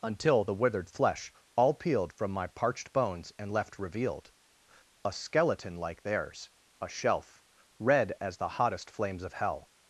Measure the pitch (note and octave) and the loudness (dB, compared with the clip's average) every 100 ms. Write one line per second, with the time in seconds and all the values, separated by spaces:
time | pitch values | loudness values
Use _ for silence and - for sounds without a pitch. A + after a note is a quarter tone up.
0 | A2+ G#2+ D#3 B2+ G#2 G2+ B2 G#2+ F2+ - | -6 0 4 4 4 2 2 2 -6 2
1 | B2 D#2 - _ _ - C3 D#3 F3+ B2 | 2 2 -10 _ _ 4 4 2 0 0
2 | F2 - G2+ F#2+ F2+ - A#2 B2 - C3+ | 0 -4 -4 -2 -4 -2 -2 -2 -2 0
3 | A2+ F2 E2 - G2+ G#2+ A#2 - F#2+ G2+ | 0 -4 -10 -12 -2 -2 -2 -8 -8 -4
4 | B2 C#2 - _ _ _ _ - _ _ | -4 -4 -12 _ _ _ _ -20 _ _
5 | G2+ - - D#3 E3 F#2+ G2 F2 E2 E2 | -6 -6 0 2 4 0 -6 -6 -6 -6
6 | G2+ G#2 C#2+ - - _ _ _ F#2 - | -2 -2 -2 -10 -20 _ _ _ -10 -2
7 | B2 E2+ - - _ _ _ _ A2 C#3+ | 0 0 -2 -20 _ _ _ _ 4 4
8 | G2 - G2 F#2 F2+ - A#2+ F#2 - - | 4 -2 -6 -4 -6 0 0 0 -10 -4
9 | G2+ F#2 F2+ - G#2 C#2 - _ | -4 -2 -8 -4 -4 -4 -12 _